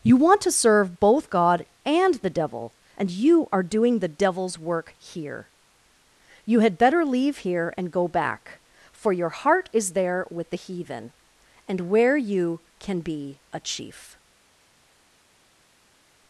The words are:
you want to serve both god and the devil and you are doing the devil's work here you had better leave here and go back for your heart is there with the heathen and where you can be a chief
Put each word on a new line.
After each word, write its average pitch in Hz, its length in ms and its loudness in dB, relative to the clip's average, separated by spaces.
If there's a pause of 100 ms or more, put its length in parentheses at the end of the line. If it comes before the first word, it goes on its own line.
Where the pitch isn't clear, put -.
you 233 120 6
want 339 260 4
to 359 100 0
serve 208 480 2
both 226 300 4
god 175 360 0 (200)
and 349 300 2
the 196 140 -6
devil 117 440 -6 (240)
and 196 140 -4
you 285 400 4
are 190 100 2
doing 220 380 0
the 180 80 -2
devil's 185 500 -2
work 165 400 -6
here 127 520 -14 (920)
you 220 180 2
had 214 160 2
better 311 280 4
leave 269 340 -2
here 175 380 -2
and 180 140 -6
go 175 160 -2
back 151 540 -6 (300)
for - 200 -2
your 175 180 -2
heart 330 440 0
is 208 180 -2
there 180 380 -2
with 170 220 -10
the 175 60 -6
heathen 147 600 -12 (540)
and 180 220 -6
where 240 280 4
you 185 420 -2 (180)
can 190 220 -6
be 147 400 -10 (140)
a 165 60 -10
chief - 600 -14 (2000)